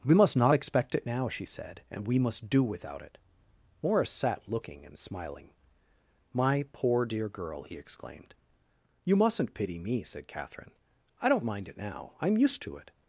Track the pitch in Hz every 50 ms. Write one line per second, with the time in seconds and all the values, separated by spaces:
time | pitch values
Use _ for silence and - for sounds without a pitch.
0 | - 131 160 196 214 - - 131 120 127 151 139 - - - 127 123 - - -
1 | - 120 120 127 131 113 - - 98 - - - 78 80 85 - - _ - 101
2 | 104 107 123 127 127 120 110 - 113 101 131 135 131 110 101 - - 73 71 -
3 | 73 73 - - _ _ _ _ _ _ _ _ _ _ _ _ - 165 214 196
4 | - - - - - 123 101 - _ - 107 113 - - 73 71 71 71 - -
5 | - - 101 90 87 76 71 73 - - _ _ _ _ _ _ _ _ _ _
6 | _ _ _ _ _ _ - 123 127 135 139 143 143 139 - - - 123 120 120
7 | 120 113 110 110 110 104 - - 90 80 78 69 - - 82 76 71 - - -
8 | - 64 73 73 - _ - _ _ _ _ _ _ _ _ _ _ _ _ _
9 | _ 180 196 196 214 226 - - - - _ - 104 92 85 85 85 104 127 113
10 | 80 - - 76 73 - - 80 71 - - - - - _ _ _ _ _ _
11 | _ _ _ _ - 254 285 220 117 113 104 101 95 82 - - 101 104 78 65
12 | - - - - - 180 214 214 269 277 - - - - 71 71 - - _ _
13 | _